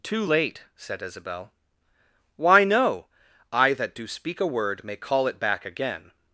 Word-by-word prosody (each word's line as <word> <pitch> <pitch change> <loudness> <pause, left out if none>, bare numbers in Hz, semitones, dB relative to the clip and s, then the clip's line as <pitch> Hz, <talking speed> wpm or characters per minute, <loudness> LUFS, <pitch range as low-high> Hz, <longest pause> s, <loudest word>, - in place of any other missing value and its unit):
"Too 220 0 -3
late!" 155 -4 0
said - - -10
Isabel. 90 +1 -11 0.9
"Why, 185 +6 +8
no! 220 +6 +2 0.4
I 135 +1 +5
that 130 - -6
do 115 -1 -11
speak 165 +10 -8
a 195 - 0
word 100 - -4
may 105 -1 -9
call 135 +4 -1
it - - -5
back - - -1
again. - - -7
150 Hz, 160 wpm, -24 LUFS, -, 0.9 s, Why